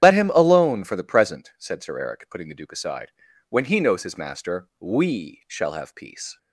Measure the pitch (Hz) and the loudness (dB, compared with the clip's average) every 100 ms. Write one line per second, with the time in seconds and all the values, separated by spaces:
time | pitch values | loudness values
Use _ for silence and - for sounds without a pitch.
0 | 175 196 202 160 165 180 165 113 92 92 | 8 6 4 4 6 6 4 -2 -6 -6
1 | 90 117 107 69 - _ - 90 - 65 | 2 2 2 -2 -18 _ -12 -10 -8 -8
2 | 62 58 - 90 80 76 76 - 85 67 | -8 -10 -14 -14 -12 -14 -14 -10 -8 -10
3 | - _ _ _ _ 120 135 208 143 92 | -14 _ _ _ _ -2 0 2 2 0
4 | 90 - 73 69 - 90 92 _ 87 120 | -4 -10 -12 -10 -8 -8 _ _ -4 -2
5 | 180 117 76 - _ - 78 78 71 - | -2 -4 -8 -18 _ -6 -6 -6 -14 -16
6 | - - - - _ | -20 -16 -18 -18 _